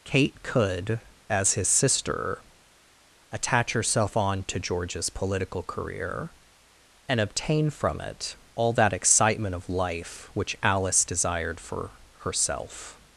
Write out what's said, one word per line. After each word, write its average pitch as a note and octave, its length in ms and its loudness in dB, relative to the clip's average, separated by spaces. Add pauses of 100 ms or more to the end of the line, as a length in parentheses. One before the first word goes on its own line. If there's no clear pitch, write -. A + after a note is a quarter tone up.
Kate - 400 2
could, G2+ 560 0 (300)
as G2 240 2
his F#2+ 140 0
sister, - 760 0 (880)
attach A#2 420 0
herself A2 440 0
on G2 260 0
to - 160 -6
George's F2+ 520 -4
political F#2+ 520 -4
career, F#2 720 -6 (760)
and A#2+ 120 0
obtain D3+ 500 0
from F2+ 320 -2
it - 340 -10 (200)
all A#2 180 2
that G#2+ 200 4
excitement G#2 600 4
of F2 140 -8
life F2+ 640 -4
which - 280 -2
Alice F#2+ 420 2
desired E2+ 560 -2
for F2 320 -8 (280)
herself. - 800 -4 (160)